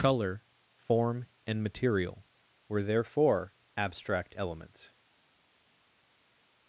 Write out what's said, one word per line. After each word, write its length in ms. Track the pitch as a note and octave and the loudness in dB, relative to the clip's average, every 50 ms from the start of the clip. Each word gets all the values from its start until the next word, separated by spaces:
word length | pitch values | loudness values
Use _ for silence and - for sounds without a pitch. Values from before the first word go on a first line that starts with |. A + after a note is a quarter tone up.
| - C#3 | 4 2
Colour, 380 | C3+ A#2+ G#2 F#2 F#2 G#2+ _ _ _ _ _ _ _ | 2 2 0 -2 -4 -6 _ _ _ _ _ _ _
form, 540 | _ _ - A#2 A2+ A#2 A#2 A#2 B2 A#2+ _ _ _ _ | _ _ 2 2 2 2 0 -2 -4 -8 _ _ _ _
and 160 | - A2 A2 | -4 -2 -2
material 640 | G#2+ G#2 - - B2 B2+ G#2+ F#2+ F2+ F2+ F#2+ - - _ _ _ _ _ _ _ _ | -2 -4 -2 0 0 2 2 2 0 -2 -6 -14 -20 _ _ _ _ _ _ _ _
were 140 | _ G#2 G#2 | _ -4 -2
therefore 720 | G2+ G2+ G#2+ A2+ A#2 - - C#3+ D3+ C#3+ A2 F2+ F2 G2 _ _ _ _ _ | 0 2 0 0 0 0 0 2 4 4 4 2 -2 -6 _ _ _ _ _
abstract 580 | G#2 G#2 G2 - - - - G2+ F2+ F2 _ - | -4 -4 -4 -4 -8 -4 -2 -2 -2 -2 _ -6
elements. 560 | G#2 G2+ F2 E2 D#2+ E2 - _ - - - _ _ _ _ _ _ _ _ _ _ _ _ _ _ _ _ _ _ _ _ _ _ _ _ _ _ _ _ _ _ _ _ _ _ _ | -6 -6 -6 -6 -10 -14 -18 _ -20 -20 -20 _ _ _ _ _ _ _ _ _ _ _ _ _ _ _ _ _ _ _ _ _ _ _ _ _ _ _ _ _ _ _ _ _ _ _